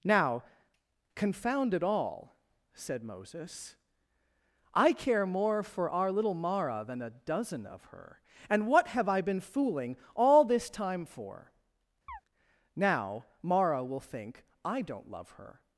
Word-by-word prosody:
"Now, 175 - +3 0.7
confound 235 +5 -1
it 175 -1 0
all," 205 +3 -2 0.4
said 125 - -8
Moses, 115 - -13 1.0
"I 320 - +6
care 220 -9 +1
more 210 +3 0
for 185 -5 -4
our 190 +2 0
little 210 -1 0
Mara 170 - -2
than 125 -1 -8
a 115 -1 -9
dozen 160 - -6
of - - -17
her; - - -21 0.3
and 210 +2 +2
what 335 +5 +6
have 235 -3 -1
I 190 -1 +3
been 190 -1 -2
fooling 190 - -3 0.2
all 280 +6 +8
this 240 -2 +1
time 185 -4 -5
for? - - -15 1.2
now 115 - 0 0.2
Mara 175 -6 +2
will 135 +1 -7
think 110 +1 -13 0.2
I - - -2
don't - - -10
love - - -14
her." - - -21
190 Hz, 135 wpm, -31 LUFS, 150-215 Hz, 1.2 s, all